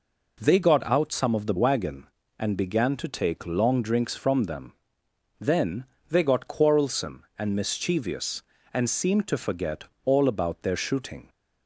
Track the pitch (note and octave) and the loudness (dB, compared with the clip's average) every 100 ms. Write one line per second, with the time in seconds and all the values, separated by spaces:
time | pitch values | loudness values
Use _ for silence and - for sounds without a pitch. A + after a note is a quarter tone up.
0 | _ _ _ _ A2 F#3 F3 D3 - C3 | _ _ _ _ 4 4 6 4 4 0
1 | D3+ - B2 A2+ G#2+ F#2+ B2 C3+ F2+ - | 0 -2 0 0 0 2 2 2 -2 -6
2 | - _ _ - G#2+ G2 F#2+ G#2+ B2+ C#3 | -16 _ _ -6 -4 -2 0 2 0 -2
3 | D3 - F2+ D#2+ F2 F2 A#2 C3 G#2+ A#2 | -6 -2 -2 -2 -4 0 2 2 0 -2
4 | A#2+ - C3+ C3+ F#2 D2 B1+ _ _ _ | -2 -4 -2 0 -2 -6 -12 _ _ _
5 | _ _ _ _ A2+ E3+ G2 G2+ C3 _ | _ _ _ _ 0 0 0 -4 -10 _
6 | _ E3+ D3 B2 - - D3+ D3+ C#3 - | _ 0 2 0 -2 2 4 4 2 -4
7 | D#2 C2 _ - G#2+ G2+ G2 - - F3 | -8 -12 _ -6 -2 -2 -4 -4 -2 -2
8 | G#2 C2+ - - _ _ _ B2+ B2 - | -2 -6 -8 -10 _ _ _ -4 -2 0
9 | F#3 G#3 G3 C3+ - F2 E2 D2+ - _ | 0 0 0 -4 -2 -4 -4 -6 -12 _
10 | - C3+ C#3 G2 E2+ E2 G2 F2+ - C#3 | 0 2 2 0 -4 -2 -2 -2 -2 -4
11 | - C2+ - _ _ _ | -4 -14 -16 _ _ _